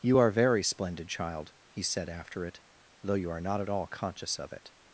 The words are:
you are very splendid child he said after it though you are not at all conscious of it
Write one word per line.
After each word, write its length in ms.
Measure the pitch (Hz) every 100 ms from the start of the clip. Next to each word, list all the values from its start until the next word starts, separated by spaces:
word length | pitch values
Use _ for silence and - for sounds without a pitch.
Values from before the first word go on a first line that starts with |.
you 140 | 120 131
are 140 | 117
very 340 | 101 127 113
splendid 440 | 90 - 92 82 82
child 440 | - 85 80 78 - -
he 140 | -
said 260 | 92 - 85
after 380 | 85 - 98 87
it 160 | - - - - -
though 120 | 98
you 160 | 98 87
are 100 | 85
not 180 | 90 101
at 80 | 98
all 180 | 101 82
conscious 540 | - 98 - 95 -
of 120 | 71
it 200 | - - - -